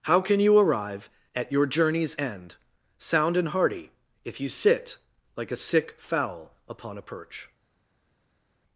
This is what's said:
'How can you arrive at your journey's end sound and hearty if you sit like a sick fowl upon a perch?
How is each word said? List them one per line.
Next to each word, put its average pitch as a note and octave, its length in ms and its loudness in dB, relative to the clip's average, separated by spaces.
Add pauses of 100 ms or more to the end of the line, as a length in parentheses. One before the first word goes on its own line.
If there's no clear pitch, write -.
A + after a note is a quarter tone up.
'How E3 140 4
can G3+ 200 2
you G#3 180 6
arrive G#2 540 0 (240)
at B2 160 -4
your C#3 160 2
journey's D#3+ 500 0
end G2 380 -8 (440)
sound E3 360 0
and F3 140 0
hearty B2+ 420 -2 (320)
if - 160 -10
you C#3 80 -4
sit - 500 0 (380)
like A#2 160 -8
a B2 60 -4
sick - 420 0
fowl G2 540 -6 (160)
upon G#2 280 -12
a G2+ 60 -14
perch? - 460 -14 (1300)